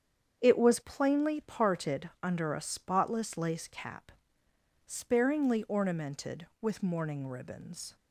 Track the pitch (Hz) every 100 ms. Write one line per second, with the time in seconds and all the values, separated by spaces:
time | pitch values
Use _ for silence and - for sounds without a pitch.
0 | _ _ _ _ 247 233 240 233 - -
1 | 277 285 302 302 - - 214 175 165 135
2 | 175 _ 180 175 156 147 - - - 190
3 | - 226 220 - 165 165 - - - -
4 | - - _ _ _ _ _ _ _ -
5 | - 240 254 302 269 226 - 208 196 165
6 | 147 143 139 - 170 _ 220 - 190 165
7 | 156 143 135 127 - - 165 175 - -
8 | _